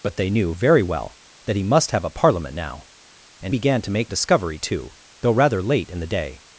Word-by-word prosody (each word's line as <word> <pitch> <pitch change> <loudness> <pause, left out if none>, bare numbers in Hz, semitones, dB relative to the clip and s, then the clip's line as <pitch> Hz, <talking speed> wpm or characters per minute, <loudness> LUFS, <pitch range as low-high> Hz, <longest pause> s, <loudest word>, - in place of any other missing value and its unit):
But 100 - -5
they 95 -2 -1
knew 100 -5 0
very 85 - +5
well - - -6 0.3
that 110 - -2
he 100 - -1
must 95 - +3
have - - -1
a - - -3
Parliament 75 -5 +1
now; 75 -6 -9 0.5
and 95 - -7
began 130 +1 +1
to 100 - -7
make 110 +2 -2
discovery 80 -3 +1
too, - - -5 0.3
though 120 - +3
rather 130 -5 +3
late 130 +2 -1
in 90 - -8
the 80 - -7
day. - - -5
100 Hz, 220 wpm, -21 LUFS, 85-115 Hz, 0.5 s, very